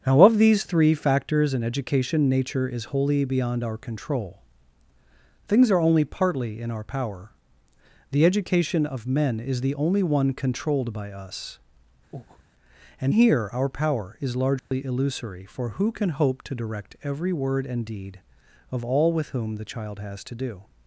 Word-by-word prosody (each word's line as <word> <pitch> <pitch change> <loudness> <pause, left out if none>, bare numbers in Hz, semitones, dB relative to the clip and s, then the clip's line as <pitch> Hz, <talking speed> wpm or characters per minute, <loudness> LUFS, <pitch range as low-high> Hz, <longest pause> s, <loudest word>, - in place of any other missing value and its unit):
Now 135 +3 +6
of 210 +2 +10
these 220 -2 +6
three 160 -3 +4
factors 145 0 +1
in 125 -3 -1
education 135 +4 0
nature 130 0 0
is 120 -3 -6
wholly 140 +2 +1
beyond 125 -2 -1
our 110 -2 -4
control, 115 - -6 1.1
things 240 +3 +6
are 185 -3 +5
only 160 -2 +4
partly 135 - -2
in 115 0 -5
our 110 -2 -6
power; 110 -6 -6 0.8
the 145 +3 +5
education 175 -4 +2
of 130 -6 -8
men 130 -3 0
is 125 +1 -3
the 135 +2 -1
only 165 +8 +1
one 145 -6 +2
controlled 130 0 -2
by 105 -1 -8
us; 95 -1 -10 1.4
and 135 +1 +1
here 145 - +4
our 130 +3 0
power 130 -9 -3
is 125 -3 -3
largely 130 0 -1
illusory, 125 -7 -3
for 120 +4 -6
who 205 - 0
can 210 -5 -2
hope 135 -3 0
to 135 - -7
direct 110 -3 -7
every 150 +6 -3
word 135 -3 -1
and 120 -3 -4
deed 95 -3 -10 0.5
of 125 -2 -4
all 145 +7 +3
with 160 -2 -2
whom 110 -4 -4
the 110 - -8
child 105 -2 -8
has 100 -1 -9
to 120 - -11
do. 115 -7 -7
130 Hz, 165 wpm, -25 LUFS, 115-150 Hz, 1.4 s, of